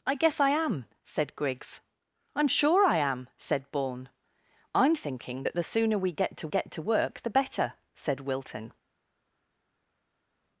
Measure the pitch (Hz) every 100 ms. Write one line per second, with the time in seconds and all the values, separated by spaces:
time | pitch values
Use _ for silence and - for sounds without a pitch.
0 | - 277 320 - 277 294 320 156 117 _
1 | - - 147 - 143 131 - - _ _
2 | _ _ _ - 294 - 294 370 381 175
3 | 143 127 127 _ - 143 131 147 135 123
4 | 127 _ _ _ _ _ _ 180 269 330
5 | 151 127 - 127 135 170 165 226 226 208
6 | 185 160 190 - 151 185 - - 160 226
7 | 131 - 226 269 269 - 123 - _ -
8 | - 135 135 135 135 117 110 _ _ _
9 | _ _ _ _ _ _ _ _ _ _
10 | _ _ _ _ _ _